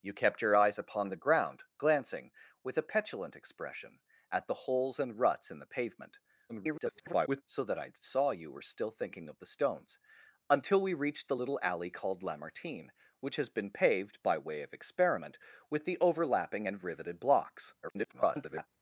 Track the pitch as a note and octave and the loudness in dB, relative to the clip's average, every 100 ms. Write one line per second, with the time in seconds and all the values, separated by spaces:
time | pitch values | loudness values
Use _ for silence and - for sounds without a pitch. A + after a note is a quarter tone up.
0 | G2 G2+ A2 - A2 G#2 G#2 G#2 - G#2 | -10 2 2 4 4 6 6 2 -4 -2
1 | G2+ F#2 C3+ D#3+ E2+ C2+ - - D3 D3 | -2 -2 4 4 4 -6 -20 0 2 4
2 | B2 D#2+ B1+ _ - _ B2+ D#3 - A3 | 0 -8 -10 _ -20 _ -4 -4 0 -2
3 | G#3 G#2+ E2 - - - D2 - A1 G1+ | -2 -6 -8 -10 -16 -10 -10 -8 -14 _
4 | _ _ _ F#2 - - - B2+ C3 B2+ | _ _ _ -4 -2 -4 0 0 0 -2
5 | C3 G#2+ A#2 C#2+ - D2+ C#2 - A#2+ - | -4 4 2 2 -6 -12 -8 -4 -4 -6
6 | F2 - _ _ _ A2+ G2 D4+ - - | -18 -18 _ _ _ -6 -6 -4 -6 -6
7 | - F3+ - C#3 - - A2 F2 D2 - | 0 0 2 -2 -4 -6 -2 -4 -4 -12
8 | - C3 C#3 G2 D#2+ C2+ - - A2 - | -4 2 2 0 -8 -10 -10 -4 -4 -2
9 | G#2 F#2+ D#2+ - - - - D2+ - - | -8 -6 -14 -14 -14 0 0 0 -12 -20
10 | _ - - _ _ C#3+ - G3 F#3+ D#3+ | _ -20 -20 _ _ 2 6 4 4 0
11 | D3 C#3+ - C3 B2+ C#3 F#2 F2 F2+ - | -2 -4 -4 -2 0 0 -2 -2 -4 -4
12 | F#2+ F#2 F#2 D2+ D#2+ - E3+ A2 C#2+ _ | -4 -2 -4 -6 -8 -8 -8 -8 -12 _
13 | _ _ C3+ - C3 - G2+ - F3+ G2 | _ _ -6 -2 -2 -2 -4 2 4 4
14 | G2+ - G2+ D#2+ C#2+ D2+ C#2 - - - | -2 -2 0 0 -2 -6 -8 -12 -10 2
15 | F3+ A2+ D2+ - - - _ D3+ F#3 F3 | 2 2 -4 -14 -20 -20 _ -4 -2 4
16 | F3+ E3 D#3 G#2 E2 G2+ G#2+ G#2 F2+ D#2 | 4 4 2 2 2 -2 -4 -4 -6 -6
17 | D#2 F2 B2+ B2+ - - - _ - - | -8 -4 4 4 4 -12 -14 _ -10 -4
18 | - - - D3+ - - - _ | -4 2 2 2 -6 -10 -10 _